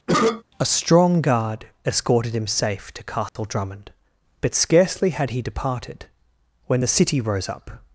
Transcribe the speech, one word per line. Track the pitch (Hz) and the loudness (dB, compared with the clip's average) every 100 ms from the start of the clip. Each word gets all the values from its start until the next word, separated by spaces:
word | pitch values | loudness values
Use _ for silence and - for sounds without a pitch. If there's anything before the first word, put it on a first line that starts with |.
| - - 226 220 _ _ | 0 2 2 0 _ _
A | 143 | 0
strong | - - 170 180 175 | 0 4 4 6 4
guard | 143 120 110 110 - _ - | 2 0 -2 -8 -12 _ -4
escorted | - - 120 117 | -4 2 2 2
him | 113 107 | -4 -4
safe | - 113 95 - | -2 -2 -4 -10
to | - | -16
Castle | - - 107 - 107 | -8 -6 -6 -8 -6
Drummond: | 107 98 98 101 _ _ _ _ _ | -4 -6 -10 -18 _ _ _ _ _
but | - | -2
scarcely | - - 165 185 - 190 | 0 4 6 4 2 -2
had | 147 139 | 0 -2
he | 123 | -2
departed | 110 - 135 123 - - - _ _ _ _ _ - | -4 -4 -4 -4 -8 -16 -18 _ _ _ _ _ -2
when | 123 | 0
the | 123 | 2
city | - 175 139 | 2 2 2
rose | 110 98 - | -2 -2 -4
up. | 67 - - - | -10 -12 -18 -18